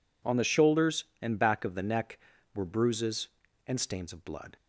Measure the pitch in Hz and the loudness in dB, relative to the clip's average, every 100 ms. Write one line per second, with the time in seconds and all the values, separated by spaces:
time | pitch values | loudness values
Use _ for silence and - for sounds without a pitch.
0 | _ _ 123 123 113 - 156 156 160 151 | _ _ -2 0 2 6 6 6 2 -2
1 | - _ 117 104 113 107 104 90 98 113 | -10 _ -6 2 2 2 -2 -4 -2 -2
2 | 107 - - _ _ 104 90 107 120 110 | -4 -14 -20 _ _ -6 -4 0 0 2
3 | 113 107 - _ _ _ - 127 - 92 | -4 -4 -10 _ _ _ -6 -6 -4 -6
4 | 87 85 - 73 - - | -8 -12 -10 -10 -12 -18